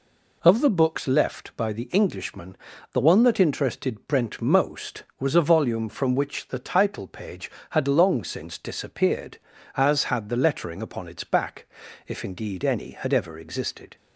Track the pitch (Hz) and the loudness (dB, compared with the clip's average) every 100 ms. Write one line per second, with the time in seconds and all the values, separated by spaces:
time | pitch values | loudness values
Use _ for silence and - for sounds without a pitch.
0 | _ _ _ _ 170 220 285 170 160 - | _ _ _ _ 4 6 2 4 2 2
1 | - 143 - - - - 110 107 123 196 | 0 2 2 -4 -16 -4 -4 -2 -2 0
2 | 196 98 - 98 95 92 - - - 127 | 0 -2 -8 -10 -12 -14 -20 -20 -6 2
3 | 135 196 247 226 170 - 135 - 131 107 | 4 6 4 4 2 2 -2 0 -6 -6
4 | - 139 117 - 120 180 - - - - | -2 0 0 -2 2 2 2 -8 -14 -14
5 | - _ 135 160 151 165 131 113 110 - | -18 _ 2 2 4 4 4 0 -4 -2
6 | 135 127 143 - - 127 - 180 202 - | 0 2 0 -6 -8 -8 0 0 2 -2
7 | 95 - 85 90 - - - 160 139 143 | -10 -10 -12 -10 -12 -16 -4 -2 2 4
8 | 190 135 98 - - - - - 98 - | 4 2 -2 -10 -10 -10 -10 -8 -12 0
9 | 185 104 69 - _ - - - 135 147 | 0 0 -6 -16 _ -20 -8 2 2 2
10 | - 123 104 120 151 - 87 85 107 104 | 0 -2 -2 2 2 0 -8 -8 -8 -8
11 | 87 85 - 180 101 - - - - - | -10 -12 -2 -2 -2 -12 -20 -20 -20 -20
12 | - - 104 90 107 92 139 113 64 - | -10 -6 -6 -6 -6 -2 0 0 -4 -6
13 | 139 135 87 80 80 131 127 - - - | 0 0 -2 -12 -8 -6 -6 -8 -20 -20
14 | _ | _